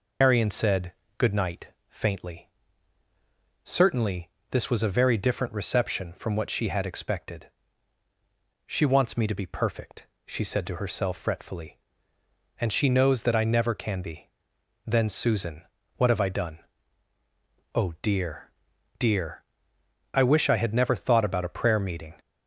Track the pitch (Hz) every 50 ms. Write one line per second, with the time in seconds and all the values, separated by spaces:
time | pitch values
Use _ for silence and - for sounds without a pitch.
0 | _ _ _ _ 131 131 123 120 113 104 - - - 107 98 95 92 90 _ _
1 | _ _ _ _ 123 113 101 104 95 87 85 - - - _ _ _ _ _ -
2 | - 107 98 - - 87 85 - - _ _ _ _ _ _ _ _ _ _ _
3 | _ _ _ _ _ _ _ _ _ _ _ _ _ - - - 180 190 - 123
4 | 113 104 92 90 85 _ _ _ _ _ - 127 - - 123 104 110 101 92 123
5 | 127 127 120 104 - 127 - - 131 - 107 107 95 - - 123 120 - - -
6 | 92 85 85 - - 110 104 104 107 - - - 117 98 101 101 95 95 - -
7 | - - 101 90 _ - 82 80 - - _ _ _ _ _ _ _ _ _ _
8 | _ _ _ _ _ _ _ _ _ _ _ _ _ _ - - 156 135 131 135
9 | 131 - - 123 110 101 104 95 95 - - - 117 101 - - - _ - -
10 | - _ _ _ _ - - - 107 - - 104 90 - 90 82 104 92 - -
11 | 104 92 90 - - 113 95 - - - 98 85 80 78 - _ _ _ _ _
12 | _ _ _ _ _ _ _ _ _ _ _ - 120 110 - - 147 135 127 127
13 | 131 139 135 120 - 120 110 110 110 110 117 117 113 117 107 - - 107 98 92
14 | 87 - 80 - - _ _ _ _ _ _ _ _ _ _ _ _ 113 110 117
15 | 110 107 - - - 120 110 98 - 85 76 80 - _ _ _ _ _ _ _
16 | 127 120 117 98 101 98 95 104 90 82 80 - _ _ _ _ _ _ _ _
17 | _ _ _ _ _ _ _ _ _ _ _ _ _ _ - 120 104 87 82 _
18 | - 107 101 95 90 82 76 - - _ _ _ _ _ _ _ _ _ _ _
19 | 127 113 107 95 85 78 - - _ _ _ _ _ _ _ _ _ _ _ _
20 | _ _ - 135 131 127 147 156 - - 123 98 117 107 107 120 127 - 123 -
21 | - - 120 113 110 98 98 92 90 87 _ - - 120 110 107 98 92 85 80
22 | 78 76 78 - _ _ _ _ _